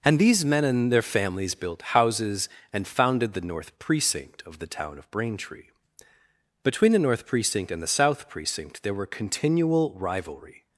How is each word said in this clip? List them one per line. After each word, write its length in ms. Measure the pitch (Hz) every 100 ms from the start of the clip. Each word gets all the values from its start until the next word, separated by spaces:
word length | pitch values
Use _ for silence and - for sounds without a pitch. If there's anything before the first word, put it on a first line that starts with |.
And 140 | 147 151
these 260 | 220 214
men 200 | 147 147
and 280 | 143 123 120
their 120 | 120
families 500 | - 107 98 92 95
built 400 | - 90 82 -
houses 560 | 120 117 107 107 101 - - _
and 140 | 104 92
founded 460 | - 127 127 117
"the 140 | 98 87
North 300 | 82 - _
Precinct 640 | - 156 - 76 69 - 87
of 100 | 80
the 100 | 82
Town 300 | - 76 73
of 140 | -
Braintree." 560 | 101 117 104 - - - _ _ - - _ _ _ _ _
Between 300 | 135 - 220
the 120 | 220
North 200 | 147 117
Precinct 460 | - 123 107 104 90
and 120 | 82
the 120 | 82
South 340 | - 143 143 -
Precinct 540 | 82 78 - 78 -
there 100 | 104
were 140 | 101 98
continual 840 | - 104 - 151 165 165 165 156
rivalry. 680 | 92 92 95 80 71 78 - _